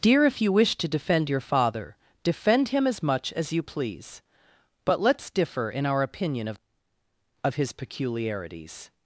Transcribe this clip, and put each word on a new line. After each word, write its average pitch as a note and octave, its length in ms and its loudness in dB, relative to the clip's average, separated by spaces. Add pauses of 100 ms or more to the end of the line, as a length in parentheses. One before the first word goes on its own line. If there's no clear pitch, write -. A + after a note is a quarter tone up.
"Dear C#4 240 6
if - 160 0
you G#3+ 100 4
wish G#3+ 260 4
to - 100 -2
defend D#3 420 0
your C#3 100 0
father, A#2 560 0 (280)
defend A3+ 460 2
him C4+ 180 2
as B3 140 -2
much C#3 320 0
as D#3+ 200 -4
you E3 100 0
please. - 580 -8 (640)
But F#3 160 2
let's A#3 300 0
differ C3 400 -2
in C3 160 -2
our C#3 180 2
opinion C3 440 -4
of A2 120 -8 (840)
of C#3 120 0
his C#3 160 -2
peculiarities. G#2 1200 -6 (140)